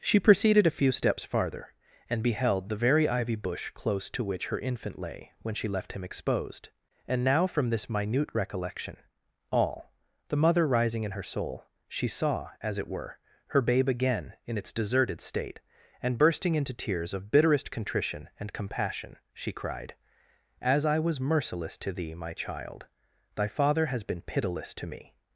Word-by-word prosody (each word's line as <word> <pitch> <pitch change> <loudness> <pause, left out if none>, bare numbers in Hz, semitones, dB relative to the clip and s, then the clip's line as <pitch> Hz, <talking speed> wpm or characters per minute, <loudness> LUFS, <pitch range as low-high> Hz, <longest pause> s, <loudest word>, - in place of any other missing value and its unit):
She 205 - +6
proceeded 210 +1 +8
a 165 - +3
few 135 -2 +5
steps - - +1
farther, - - -3 0.4
and 115 -2 -1
beheld 115 -5 +1
the 110 - -1
very 135 +8 +5
ivy 120 -1 0
bush 105 - -5
close 100 -2 -3
to 125 - -2
which 95 -4 -3
her - - -2
infant 125 -2 -5
lay - - -9
when 110 - -3
she 110 - -2
left 95 -3 -4
him 95 - -7
exposed; 90 - -3 0.4
and 125 -1 0
now, 135 +7 +5
from 150 -9 0
this 115 -2 -1
minute 115 +6 0
recollection, 90 -2 -4 0.5
all - - 0 0.4
the 150 - +1
mother 165 0 +5
rising 115 -3 +2
in 105 - -3
her 100 -1 -6
soul, 65 - -5 0.2
she - - -2
saw, - - 0
as - - -2
it - - -4
were, - - -7 0.3
her 140 - +5
babe 130 +2 +3
again 125 -4 0
in 115 -2 -4
its 100 - -2
deserted 115 +3 +1
state; - - -4 0.4
and 125 -1 0
bursting 165 +3 +4
into 140 -4 -1
tears 90 -8 -3
of 95 +1 -6
bitterest 150 +2 +5
contrition 85 -8 -3
and 105 0 -7
compassion, 100 -2 -4 0.2
she - - -4
cried - - -7 0.7
"As 135 +4 +3
I 155 0 +3
was 160 -2 0
merciless 130 - -1
to 95 - -4
thee, 85 -3 -6
my 85 0 -7
child, - - -7 0.5
thy 105 - +1
father 145 +8 +3
has 130 -6 -2
been 90 -4 -5
pitiless - - -3
to - - -6
me! - - -12
120 Hz, 175 wpm, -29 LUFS, 105-145 Hz, 0.7 s, proceeded